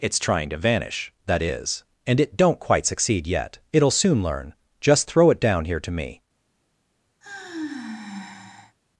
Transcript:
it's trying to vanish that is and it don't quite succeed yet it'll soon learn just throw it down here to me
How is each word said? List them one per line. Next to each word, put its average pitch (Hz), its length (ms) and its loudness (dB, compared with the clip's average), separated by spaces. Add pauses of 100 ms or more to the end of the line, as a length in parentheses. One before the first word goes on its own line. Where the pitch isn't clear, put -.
it's 110 140 -2
trying 80 320 0
to 76 80 -6
vanish 98 560 -2 (140)
that 85 160 0
is 67 400 -6 (240)
and 127 120 2
it - 160 0
don't 180 240 4
quite - 280 0
succeed 92 400 -2
yet 82 320 -4 (120)
it'll 143 200 4
soon 147 320 2
learn 69 320 -6 (240)
just - 280 4
throw 165 220 6
it 131 100 4
down 92 260 2
here 85 140 -2
to 90 120 -8
me 76 320 -8 (2750)